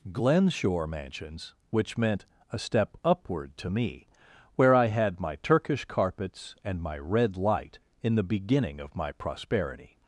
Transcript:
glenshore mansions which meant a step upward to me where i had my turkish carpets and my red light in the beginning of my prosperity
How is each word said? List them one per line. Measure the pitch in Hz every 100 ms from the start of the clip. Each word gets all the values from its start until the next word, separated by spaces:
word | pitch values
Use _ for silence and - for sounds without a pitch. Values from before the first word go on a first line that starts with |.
| 101
glenshore | 90 120 170 190 - 101 87 80
mansions | 78 69 - 76 82 - _ _
which | 110 104 -
meant | 110 101 - _ _
a | -
step | - 117 101 -
upward | 165 175 - 87 71 -
to | 87
me | 101 113 62 _ _ _ - _
where | - 131
i | 127 117
had | 107 107 90
my | 82 73
turkish | - 156 - 139
carpets | - - 95 - 95 - - -
and | 104 92
my | 82 73
red | 73 110 120 90
light | 101 98 - - _ _
in | 117
the | 113
beginning | 92 104 98 139 98 71
of | 73
my | - 76
prosperity | - - 69 - 113 73 62 - _